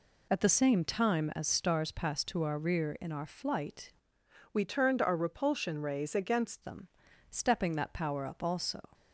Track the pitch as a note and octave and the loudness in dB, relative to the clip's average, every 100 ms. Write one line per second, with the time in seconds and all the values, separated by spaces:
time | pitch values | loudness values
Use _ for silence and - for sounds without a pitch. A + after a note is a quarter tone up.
0 | _ _ _ G3 G3+ - C4 G3+ D#3+ - | _ _ _ 2 4 6 6 6 2 2
1 | A3+ E3 D#3 - D#3 - F3+ D#3+ D#3 - | 2 4 0 -2 -2 0 2 0 0 -2
2 | E3 D3 - F3 D3+ D3 D#3+ F3 D3+ - | -4 -2 -4 -2 -2 -2 0 0 0 -4
3 | E3+ D3+ D#3 - C4+ A#3+ D3 - - _ | -6 -6 -8 -8 -4 -2 -4 -10 -20 _
4 | _ _ _ - - G#3+ G3 - C4 B3+ | _ _ _ -20 -4 -2 -2 2 2 4
5 | - E3+ E3 - C#4+ D4 - D3+ D3 C#3+ | 2 2 0 0 0 0 -2 -2 -2 -2
6 | D3 G#3 F#3 A#3 A3+ - - - - _ | -2 -2 0 0 0 -6 -12 -14 -16 _
7 | - - _ - - A#3 F3+ D#3 - - | -20 -20 _ -2 0 2 2 -2 -4 -4
8 | D#3 C#3+ C3+ - E3+ F3 - - - - | -4 -2 -4 -4 -4 -2 -4 -8 -16 -20
9 | _ | _